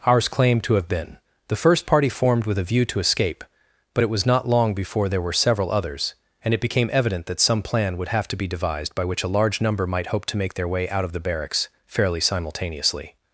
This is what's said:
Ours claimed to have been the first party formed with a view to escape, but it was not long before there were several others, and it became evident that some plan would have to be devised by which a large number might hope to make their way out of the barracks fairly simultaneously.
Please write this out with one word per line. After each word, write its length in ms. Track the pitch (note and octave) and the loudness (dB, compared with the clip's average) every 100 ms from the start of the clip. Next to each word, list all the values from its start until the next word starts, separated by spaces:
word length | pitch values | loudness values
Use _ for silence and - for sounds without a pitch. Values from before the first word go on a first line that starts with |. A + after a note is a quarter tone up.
Ours 240 | - B2 - | 4 4 2
claimed 360 | - B2+ A#2 | 2 4 4
to 100 | - | 4
have 140 | G#2+ E2+ | 0 2
been 300 | F2+ D2+ - _ _ - | -4 -4 -14 _ _ -6
the 80 | |
first 300 | G#2+ E3 E3+ | 2 4 4
party 240 | - D3+ C#3 | 2 2 2
formed 380 | - B2+ A#2+ G#2+ | 2 2 2 0
with 100 | G2 | -2
a 60 | |
view 220 | F2 A#2+ | 0 0
to 140 | B2 G2+ | 2 0
escape, 440 | - - F#2+ - - _ _ _ _ | 0 0 -2 -4 -16 _ _ _ _
but 100 | - | 0
it 80 | A2+ | 0
was 160 | A2 B2 | 0 2
not 220 | B2+ B2 | 2 4
long 260 | A#2+ A2 | 2 2
before 360 | G2 F#2+ A2 G2+ | 0 -2 0 0
there 100 | F#2+ | 0
were 140 | F2 | -2
several 360 | E2+ B2+ G#2+ F#2 | 0 0 2 0
others, 440 | G#2 E2 C#2+ - - _ _ | 0 -2 -6 -8 -8 _ _
and 120 | A#2 | -2
it 80 | A2+ | 0
became 280 | A#2+ C3 A#2 | 0 0 2
evident 360 | C3+ A#2 F2+ E2 | 0 0 -2 -4
that 140 | F2 | -2
some 220 | - A2+ | 2 0
plan 360 | - A#2 G2+ F2+ | 0 0 0 -2
would 100 | F2+ | -2
have 180 | A2+ - | -2 -2
to 80 | F#2+ | -4
be 100 | F#2+ | -4
devised 480 | F2+ F2 D2+ D2+ - | -2 -2 -4 -6 -4
by 80 | |
which 200 | F2+ F#2 | -2 -2
a 100 | F#2 | -2
large 260 | G2+ A2 G2 | 2 0 2
number 260 | A2 G#2 F#2 | 0 0 0
might 200 | F#2 F2 | -2 -2
hope 180 | G#2 - | -4 -2
to 120 | G#2 | -4
make 160 | F#2+ | -4
their 140 | - F2 | -4 -2
way 200 | F#2 F#2 | -2 -2
out 160 | G2 | -2
of 80 | F#2 | -4
the 80 | E2+ | -4
barracks 480 | E2+ D#2+ C#2+ - - _ _ | -4 -4 -4 -6 -6 _ _
fairly 360 | - G2 E2+ | 0 2 2
simultaneously. 920 | - F#2 D#2+ - F2 D2+ - C#2+ C#2 _ _ | 0 -2 -4 -6 -6 -2 -4 -4 -12 _ _